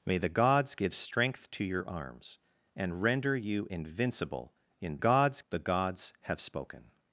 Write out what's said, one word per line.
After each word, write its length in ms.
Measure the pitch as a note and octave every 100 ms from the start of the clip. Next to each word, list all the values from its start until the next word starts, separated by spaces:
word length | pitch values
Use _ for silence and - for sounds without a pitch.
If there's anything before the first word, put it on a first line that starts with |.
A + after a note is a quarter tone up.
May 120 | - F#2
the 120 | E2+
gods 460 | E2 B2 C#3 C3+
give 180 | - F#2+
strength 560 | - - - B2+ B2+ -
to 120 | -
your 240 | G2 F#2 F#2
arms 520 | F2 C2 B1 - - _ _ _
and 260 | - F#2 F2
render 340 | A2 C3 C#3
you 320 | C3+ G#2+ G#2 G2+
invincible 840 | F2 D#2 E2 B2 - D2 C2 B1 _ _ _
in 180 | F2+ -
gods! 460 | A#2 C3 C#3+ C3+ -
The 100 | E2+
gods 540 | F2+ F2+ F#2+ F#2 - _
have 180 | - E2
spoken." 520 | - D#2 C2 B1+ A#1 _ _